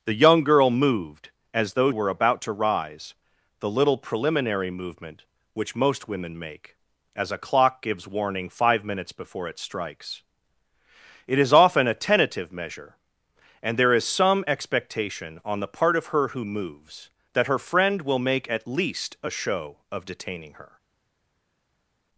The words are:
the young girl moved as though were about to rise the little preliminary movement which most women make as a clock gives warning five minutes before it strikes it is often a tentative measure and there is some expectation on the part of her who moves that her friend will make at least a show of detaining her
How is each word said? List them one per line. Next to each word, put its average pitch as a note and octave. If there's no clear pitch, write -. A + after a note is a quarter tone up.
the A2
young D#3
girl C#3
moved A#2
as A2
though C3
were G#2+
about A2+
to A2+
rise F#2
the G#2
little C3+
preliminary A#2
movement F2
which G#2+
most C3+
women F2
make D#2
as G2
a G2
clock C3
gives G2+
warning F#2+
five A#2
minutes G#2
before F#2
it D#2+
strikes -
it C3+
is C3
often D#3
a A2+
tentative C3+
measure D#2+
and A#2
there B2
is A2+
some F#3+
expectation G#2
on G#2
the G2+
part E3+
of D#3+
her C#3
who B2
moves F2
that B2
her C3
friend F#3+
will C3+
make C3
at A2
least C3+
a G2
show D#2+
of F#2+
detaining E2+
her D2